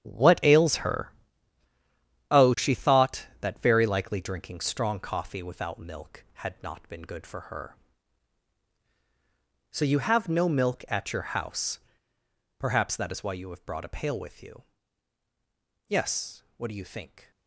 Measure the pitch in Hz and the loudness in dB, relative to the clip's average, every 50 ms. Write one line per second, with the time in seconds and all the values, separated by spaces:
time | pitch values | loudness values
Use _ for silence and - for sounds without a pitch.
0 | _ - 98 107 120 160 175 - - 147 147 156 170 151 - - - - - - | _ -14 -2 6 6 6 8 8 6 8 8 8 8 4 0 -2 -2 -4 -4 -4
1 | - - - - _ _ _ _ _ _ _ _ _ _ _ _ _ _ _ _ | -6 -10 -14 -20 _ _ _ _ _ _ _ _ _ _ _ _ _ _ _ _
2 | _ _ _ _ _ _ 147 143 131 127 127 - - - 127 - - 147 139 131 | _ _ _ _ _ _ 8 8 8 8 6 2 2 0 0 0 4 4 6 6
3 | 131 - - - - - - - - 98 - - - 127 113 113 113 110 98 98 | 6 4 0 -12 -14 -16 -14 -6 -6 -6 -6 0 2 4 6 6 4 4 2 -2
4 | 98 - 107 95 92 - 95 85 - - 92 85 - - - - 120 107 104 92 | -2 -2 -6 -6 -6 -6 -8 -8 -8 -12 -10 -8 -8 -6 -4 -2 -2 -2 -2 -4
5 | - - - 87 85 - - 95 87 90 90 - - 85 87 - 85 85 80 76 | -6 -6 -6 -6 -6 -6 -10 -8 -8 -8 -8 -8 -8 -8 -8 -10 -12 -12 -12 -12
6 | 78 - - - _ _ _ - - 95 92 _ - 78 78 - - _ 85 85 | -12 -14 -18 -20 _ _ _ -8 -8 -8 -8 _ -10 -10 -10 -10 -12 _ -12 -12
7 | 85 - 87 82 - - - 92 - - 82 78 - - - _ _ _ _ _ | -10 -10 -12 -12 -12 -12 -12 -12 -12 -10 -10 -10 -10 -12 -16 _ _ _ _ _
8 | _ _ _ _ _ _ _ _ _ _ _ _ _ _ _ _ _ _ _ _ | _ _ _ _ _ _ _ _ _ _ _ _ _ _ _ _ _ _ _ _
9 | _ _ _ _ _ _ _ _ _ _ _ _ _ _ - - 151 135 143 139 | _ _ _ _ _ _ _ _ _ _ _ _ _ _ -4 -2 2 2 2 2
10 | 123 - 226 233 208 170 160 165 180 175 151 135 127 127 123 _ - - - 101 | 2 2 0 0 2 0 0 2 2 2 2 2 2 0 -2 _ -6 -4 -4 -4
11 | - - - - - - - 95 - - - - - - - - _ _ _ _ | -4 -4 -6 -6 -6 -4 -6 -6 -6 -6 -8 -6 -6 -6 -8 -10 _ _ _ _
12 | _ _ _ _ _ _ _ _ _ _ _ _ - 123 113 120 104 - - - | _ _ _ _ _ _ _ _ _ _ _ _ -4 0 0 0 0 0 -4 -6
13 | 104 90 92 - - 101 95 92 92 92 87 - _ - 80 80 80 - - - | -4 -6 -6 -6 -6 -6 -6 -6 -10 -12 -12 -14 _ -8 -8 -8 -8 -8 -10 -6
14 | - 147 131 101 90 - - - - - - - - _ _ _ _ _ _ _ | -4 -4 -4 -4 -8 -12 -14 -18 -20 -18 -18 -20 -20 _ _ _ _ _ _ _
15 | _ _ _ _ _ _ _ _ _ _ _ _ _ _ _ _ _ _ 208 165 | _ _ _ _ _ _ _ _ _ _ _ _ _ _ _ _ _ _ -2 -2
16 | - - - - - - - - _ _ _ _ 120 113 107 101 92 - - - | -2 -2 -6 -6 -8 -10 -16 -20 _ _ _ _ -10 -8 -8 -10 -12 -10 -12 -12
17 | 82 71 _ - - _ _ _ _ | -14 -14 _ -20 -20 _ _ _ _